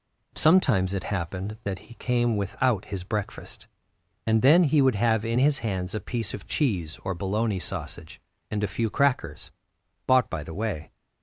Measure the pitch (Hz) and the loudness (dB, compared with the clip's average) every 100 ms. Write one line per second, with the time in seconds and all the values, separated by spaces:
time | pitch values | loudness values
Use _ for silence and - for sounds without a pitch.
0 | _ _ _ - 156 185 - 98 92 95 | _ _ _ 0 4 4 4 2 2 -2
1 | - 95 85 90 95 110 101 92 - - | -2 -4 -4 -6 -6 -6 -6 -6 -8 -10
2 | - 123 120 107 98 - 131 101 - 95 | -2 0 2 0 -2 0 0 0 -4 -8
3 | 90 107 101 - 101 - - _ _ _ | -2 -4 -4 -10 -12 -12 -16 _ _ _
4 | _ _ - 113 123 175 160 147 131 101 | _ _ 0 4 6 4 4 4 4 4
5 | 117 113 113 113 139 - 113 92 92 107 | 2 2 0 2 2 0 -2 -2 -2 -4
6 | - 120 107 104 - - 143 95 78 - | -4 -4 -2 -6 -6 0 0 0 -4 -8
7 | - 87 95 104 113 98 - 87 71 - | -6 -4 0 0 0 0 -2 -4 -6 -10
8 | 80 - _ _ _ 104 101 - 110 - | -12 -18 _ _ _ -2 -2 0 -2 2
9 | 139 127 76 73 - _ _ _ _ _ | 2 2 -8 -10 -16 _ _ _ _ _
10 | - 127 120 80 76 82 110 80 76 _ | 2 2 2 -6 -6 -4 -2 -4 -8 _
11 | _ _ | _ _